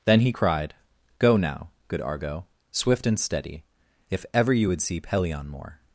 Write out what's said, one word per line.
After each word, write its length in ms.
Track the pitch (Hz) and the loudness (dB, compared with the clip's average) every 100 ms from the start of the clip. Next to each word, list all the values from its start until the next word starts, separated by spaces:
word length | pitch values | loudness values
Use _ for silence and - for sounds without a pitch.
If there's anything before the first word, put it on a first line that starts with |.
Then 160 | - 110 | 6 4
he 120 | 123 | 4
cried, 440 | 113 95 78 76 - _ _ _ _ | 2 0 0 -4 -10 _ _ _ _
'Go 180 | 120 110 | 4 4
now, 340 | 82 71 - _ _ | 2 -4 -14 _ _
good 140 | 80 | -6
Argo, 460 | 60 73 73 78 92 _ _ | -6 -6 -6 -8 -12 _ _
swift 360 | - 123 123 117 | -4 0 0 0
and 140 | 107 | -2
steady, 440 | - 73 73 78 _ _ _ _ _ | -2 -4 -6 -14 _ _ _ _ _
if 140 | - - | -6 -2
ever 200 | 117 120 | 0 2
you 160 | 123 101 | 2 2
would 140 | 85 | 0
see 180 | - 85 | -4 -6
Pelion 480 | - 101 87 73 71 | -2 -2 -2 -4 -8
more. 320 | 69 71 73 _ | -12 -14 -20 _